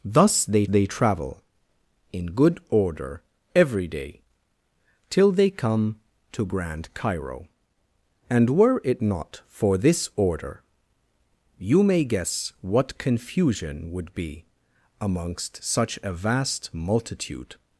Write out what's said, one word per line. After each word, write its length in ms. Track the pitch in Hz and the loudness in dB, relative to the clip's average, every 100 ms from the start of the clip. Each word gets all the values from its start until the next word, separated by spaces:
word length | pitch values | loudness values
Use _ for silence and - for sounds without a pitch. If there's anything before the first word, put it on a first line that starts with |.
Thus 420 | 98 117 208 - | 4 6 6 4
they 200 | - 107 | 2 2
they 200 | 101 101 | 4 2
travel, 580 | 98 - 117 92 67 - _ _ _ _ _ _ _ | 2 2 0 0 -6 -10 _ _ _ _ _ _ _
in 140 | 90 87 | -8 -6
good 320 | 98 156 165 _ | 2 2 2 _
order 540 | 110 95 76 65 71 _ _ _ | 2 2 -4 -10 -12 _ _ _
every 320 | 180 156 104 87 | 2 2 0 -4
day, 340 | 76 69 - _ _ _ _ _ _ _ _ _ | -6 -10 -14 _ _ _ _ _ _ _ _ _
till 220 | - 196 | 4 4
they 180 | 185 196 | 4 2
come 480 | 196 113 110 107 110 _ _ _ | 2 0 2 0 -4 _ _ _
to 140 | - | -6
Grand 480 | 95 92 85 78 82 | -4 -4 -4 -8 -10
Cairo; 540 | - 113 85 65 64 87 _ _ _ _ _ _ _ _ | -6 -4 -4 -6 -12 -16 _ _ _ _ _ _ _ _
and 200 | 120 120 | 2 4
were 320 | 151 233 262 | 6 4 4
it 180 | 131 123 | -2 -2
not 400 | 107 90 - - _ | -2 -2 -6 -16 _
for 280 | - 104 95 | -2 2 4
this 320 | 127 170 - | 4 2 -4
order, 480 | - 95 78 67 - _ _ _ _ _ _ _ _ _ _ | 0 0 0 -10 -16 _ _ _ _ _ _ _ _ _ _
you 260 | 95 165 | 0 4
may 200 | 202 180 | 4 2
guess 500 | 135 101 85 - - _ | 0 -2 -2 -6 -10 _
what 360 | 92 113 - - | 0 0 0 -4
confusion 920 | 135 120 - - 170 101 80 73 82 | -2 -2 -2 0 0 0 -6 -10 -8
would 220 | 90 85 | -8 -8
be 300 | - 82 78 _ _ _ _ _ _ | -8 -8 -10 _ _ _ _ _ _
amongst 640 | 104 90 85 87 - - | -4 -2 -4 -8 -10 -10
such 360 | - - 113 - | -4 -2 -2 -4
a 100 | 98 | -8
vast 560 | 87 101 127 135 - - | -4 -2 -2 -2 -6 -8
multitude. 840 | 82 85 113 - - - 64 64 - _ | -8 -2 -2 -2 -12 -10 -12 -14 -20 _